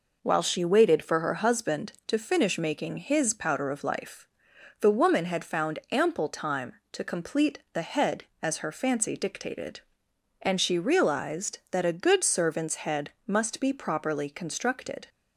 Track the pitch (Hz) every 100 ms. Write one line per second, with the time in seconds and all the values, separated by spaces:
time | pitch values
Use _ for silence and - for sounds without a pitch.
0 | _ _ 220 175 175 - 175 202 208 156
1 | - 160 165 170 220 233 - 151 - -
2 | - 220 - 359 262 - 160 151 160 165
3 | - 302 240 - 165 139 139 143 - -
4 | - - - _ _ - - _ 214 208
5 | 359 233 175 170 - 165 156 156 _ 247
6 | 339 - 151 - 156 139 127 - _ -
7 | - 175 170 285 294 - _ - 160 285
8 | 208 - - _ 160 - 156 - 254 240
9 | - 139 190 - - - 76 - _ _
10 | _ _ _ _ 185 185 - 175 190 370
11 | 180 139 147 156 202 - _ 185 175 170
12 | 330 392 - - 165 160 160 - 170 151
13 | 147 _ - 202 226 - 269 269 - 156
14 | 156 147 147 - 160 - 240 254 - -
15 | - _ _